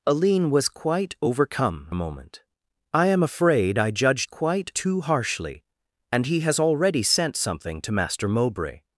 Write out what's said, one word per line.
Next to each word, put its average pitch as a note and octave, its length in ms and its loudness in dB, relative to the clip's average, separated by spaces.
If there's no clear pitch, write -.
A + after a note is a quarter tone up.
Aline F3 420 2
was C#3 180 2
quite F3 540 -4
overcome A#2 680 0
a E2+ 60 -6
moment. D2+ 480 -6
"I E3 140 4
am F#3 180 4
afraid B2 520 2
I A2 140 2
judged C3 400 0
quite F3 500 -4
too F#3 260 -2
harshly, A2+ 640 -4
and B2 160 0
he E3 140 0
has D#3 180 0
already D#3+ 440 2
sent D#3+ 340 0
something D#2+ 460 -6
to A2 100 -6
Master G2 360 -2
Mowbray." F#2+ 560 -2